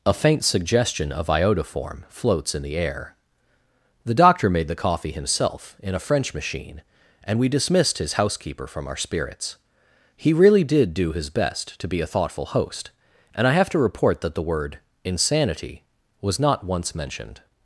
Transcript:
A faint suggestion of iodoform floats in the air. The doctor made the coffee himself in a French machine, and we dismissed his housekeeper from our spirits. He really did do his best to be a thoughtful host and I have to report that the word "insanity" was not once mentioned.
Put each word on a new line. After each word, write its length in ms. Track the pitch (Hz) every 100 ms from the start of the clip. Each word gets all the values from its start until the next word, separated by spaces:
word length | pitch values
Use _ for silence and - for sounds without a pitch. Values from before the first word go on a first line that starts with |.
A 100 | 101
faint 300 | 98 151 156
suggestion 680 | - 98 85 117 120 - 73
of 160 | 73 80
iodoform 760 | 78 95 92 76 - 64 - -
floats 460 | - 120 85 -
in 80 | 76
the 120 | 71
air. 400 | 78 82 - - _ _ _ _ _ _ _ _ _
The 120 | -
doctor 340 | 117 180 175 104
made 180 | 87 76
the 80 |
coffee 360 | 82 95 82 80
himself 640 | 76 69 - 120 - - -
in 140 | 95
a 60 | 92
French 340 | - 147 127
machine, 480 | - - 65 - 76 _ _ _ _
and 140 | - 110
we 100 | 127
dismissed 520 | 135 - 180 151 -
his 140 | 80
housekeeper 520 | - 104 - 78 67
from 220 | 65 76 67
our 100 | 69
spirits. 600 | - 85 67 - - - _ _ _ _ _ _
He 160 | -
really 300 | 160 196 208
did 320 | 139 151 104
do 160 | 82 82
his 180 | 80 76
best 500 | - 76 - - -
to 80 | 82
be 140 | 87
a 60 | 80
thoughtful 400 | 101 80 - 71
host 440 | 127 - - - _ _ _ _
and 140 | - 123
I 60 |
have 160 | 160 190
to 100 | 170
report 400 | 113 - 110 90
that 160 | 85
the 60 | 87
word 380 | 82 80 71 - _ _
"insanity" 800 | 92 90 - 151 131 76 62 69 _ _ _ _
was 180 | 101 92
not 280 | 143 -
once 280 | 90 90 85
mentioned. 460 | 82 71 - 55 - _ _